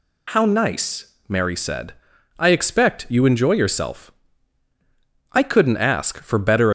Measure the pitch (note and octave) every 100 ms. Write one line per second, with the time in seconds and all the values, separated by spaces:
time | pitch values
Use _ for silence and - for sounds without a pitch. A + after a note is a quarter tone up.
0 | _ _ - A3 A3 G#3 F#3+ - - -
1 | - _ _ G2 F2+ F2 - C2+ A#1+ -
2 | _ _ _ - E3+ F3 - - A#3+ -
3 | - B2 C3 A#2+ C3 G#3 G2+ - C2+ -
4 | - _ _ _ _ _ _ _ _ _
5 | _ _ _ B3+ C4+ A3+ C#3+ A2+ A#2+ F#2+
6 | - - - G#2+ G2 A2+ A2+